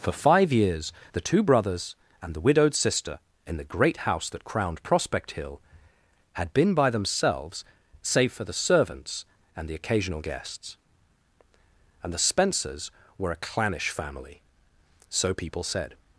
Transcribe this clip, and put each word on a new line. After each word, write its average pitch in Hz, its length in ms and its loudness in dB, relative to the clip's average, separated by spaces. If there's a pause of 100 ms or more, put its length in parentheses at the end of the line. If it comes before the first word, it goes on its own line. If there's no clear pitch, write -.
For - 100 -2
five 170 400 6
years 95 400 2 (220)
the - 80 -2
two 202 220 2
brothers 107 520 2 (280)
and 82 100 -10
the 80 80 -8
widowed 147 340 4
sister - 440 -2 (280)
in 85 100 -4
the 71 80 -8
great 113 340 2
house - 320 -4
that - 160 -10
crowned 87 380 -2
Prospect - 480 0
Hill, 71 300 -10 (720)
had 85 200 -6
been 180 200 4
by 143 160 4
themselves 98 760 -2 (360)
save 131 300 2
for - 140 -8
the 98 80 -8
servants - 720 0 (300)
and 80 140 -8
the 80 60 -6
occasional 92 460 -2
guests - 580 -10 (1300)
and 87 80 -4
the 82 60 -6
Spencers 78 720 0 (260)
were 92 140 -2
a 82 60 -4
clannish 101 520 -2
family, 69 540 -10 (680)
so - 240 -2
people 87 300 -6
said. 82 320 -6 (240)